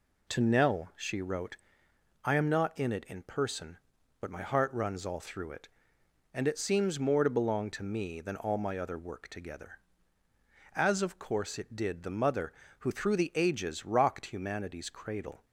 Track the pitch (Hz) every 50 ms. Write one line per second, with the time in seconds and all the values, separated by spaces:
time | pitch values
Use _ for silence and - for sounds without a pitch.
0 | _ _ _ _ _ _ - 127 120 113 117 123 143 143 104 85 80 - _ -
1 | - - - 98 92 92 95 90 90 - - _ _ _ _ _ _ _ _ _
2 | _ _ _ _ - 127 139 147 151 151 151 160 165 160 - - 139 123 113 95
3 | - - - 92 - - - - 139 120 - - 85 80 87 - _ _ _ _
4 | _ _ _ _ - 90 87 90 95 - 135 139 135 135 127 117 110 101 98 90
5 | 92 95 90 82 - - - 98 87 80 71 - - - _ _ _ _ _ _
6 | _ _ _ _ _ _ - 127 131 147 151 - - - 196 202 202 190 160 139
7 | 135 135 143 147 147 143 123 123 117 113 110 104 104 107 - - 98 98 107 113
8 | 101 87 82 82 80 98 98 - - 107 104 104 104 98 95 92 90 87 87 82
9 | 82 87 78 - - - - 87 87 82 73 71 - - - - _ _ _ _
10 | _ _ _ _ _ _ _ _ _ _ _ - - - - - 160 196 202 190
11 | 196 180 - _ - - 117 104 101 - - - 98 _ 113 107 113 98 85 85
12 | 87 95 92 107 127 143 131 107 82 78 - - - - - _ - 131 - -
13 | - 202 214 180 175 - - 156 170 180 165 113 - 82 78 - - 92 110 123
14 | 135 135 - - - - - 98 92 98 101 104 101 87 82 85 85 - - -
15 | - - 107 104 82 76 - - _ _